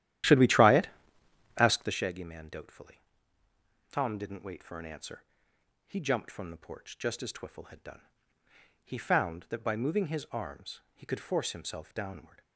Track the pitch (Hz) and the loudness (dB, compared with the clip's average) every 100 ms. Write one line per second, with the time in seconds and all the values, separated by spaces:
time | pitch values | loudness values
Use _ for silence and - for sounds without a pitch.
0 | _ _ - 135 127 - 110 139 - - | _ _ 6 8 8 10 10 8 2 -14
1 | - _ _ _ _ - 117 - - - | -20 _ _ _ _ 4 4 4 -2 -4
2 | 98 90 85 82 80 80 - - - - | -4 -4 -10 -12 -12 -12 -14 -20 -20 -20
3 | _ _ _ _ _ _ _ _ _ - | _ _ _ _ _ _ _ _ _ -2
4 | 127 104 101 98 98 87 - 85 82 78 | -2 -2 -6 -8 -10 -12 -12 -12 -10 -12
5 | - - _ _ _ _ _ _ _ 101 | -14 -16 _ _ _ _ _ _ _ -8
6 | 104 120 - - 87 82 - 71 - - | -2 -2 -2 -12 -12 -12 -14 -16 -14 -6
7 | 120 - 123 - - - - - - - | -6 -4 -10 -10 -14 -14 -18 -16 -18 -18
8 | _ _ _ _ _ - - _ _ 123 | _ _ _ _ _ -20 -20 _ _ -12
9 | - 170 92 82 - 113 113 107 131 190 | 2 2 2 -6 -8 -6 -4 -2 0 0
10 | 160 156 - 117 85 69 - - _ _ | -2 -4 -6 -8 -8 -10 -16 -20 _ _
11 | - - - 180 - 87 - 82 78 - | -8 -8 -2 -2 -2 -8 -10 -10 -10 -8
12 | 98 90 - - _ | -8 -10 -16 -20 _